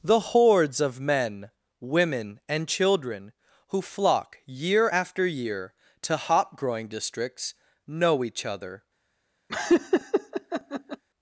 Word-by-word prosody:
The 220 +7 +5
hordes 200 - +5
of 135 -3 -1
men, 125 -8 -1 0.3
women, 125 -7 0
and 155 +2 -2
children 130 - 0 0.3
who 195 -1 -3
flock 200 +2 0
year 185 +13 +2
after 180 -1 +1
year 115 - -5 0.3
to - - 0
hop - - +1
growing 115 -4 -4
districts 110 0 -5 0.3
know 155 -2 +2
each 115 - -5
other. 95 0 -9
145 Hz, 100 wpm, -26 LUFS, 115-180 Hz, 0.3 s, The